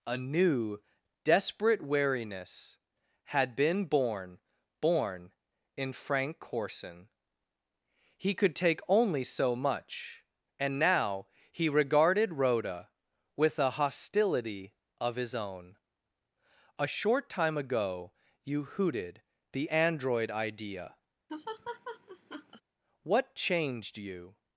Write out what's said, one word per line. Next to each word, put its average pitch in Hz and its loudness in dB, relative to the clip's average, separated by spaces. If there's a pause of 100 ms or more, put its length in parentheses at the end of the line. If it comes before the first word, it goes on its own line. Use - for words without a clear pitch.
A 123 -2
new, 127 2 (440)
desperate 202 2
wariness 131 -2 (480)
had 131 0
been 165 2
born 107 0 (420)
born 104 0 (460)
in 135 -4
Frank 139 -4
Corson. 98 -8 (1080)
He 196 -2
could 180 2
take 165 2
only 190 4
so 123 2
much - -4 (340)
and 139 -2
now 131 2 (240)
he 165 0
regarded 156 4
Rhoda 113 0 (480)
with 151 2
a 135 2
hostility 135 0 (260)
of 123 -2
his 123 -2
own. 95 -8 (1000)
"A 143 2
short 247 0
time 160 0
ago 101 -2 (320)
you 143 -4
hooted 123 -2 (300)
the 143 -4
android 131 2
idea. 107 -6 (2000)
What 220 0
changed 135 -2
you?" 95 -10 (200)